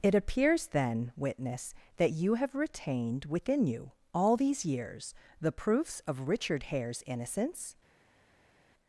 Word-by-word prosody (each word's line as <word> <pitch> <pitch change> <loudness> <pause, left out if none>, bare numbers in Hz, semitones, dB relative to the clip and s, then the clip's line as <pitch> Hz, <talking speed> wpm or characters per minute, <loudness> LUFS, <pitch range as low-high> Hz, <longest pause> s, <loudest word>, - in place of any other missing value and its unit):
"It 200 0 +7
appears 285 - +4
then, 120 -5 0
witness, 130 -2 -4 0.2
that 170 -2 +5
you 180 +7 +2
have 275 +2 -1
retained 135 - -2
within 220 - +2
you, 120 +3 -4 0.2
all 205 +7 +6
these 275 -2 +3
years, 130 -6 -4 0.3
the 160 0 +1
proofs 230 - 0
of 135 -1 -4
Richard 175 - 0
Hare's 120 -5 -4
innocence?" 130 - -3
165 Hz, 130 wpm, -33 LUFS, -, 0.3 s, It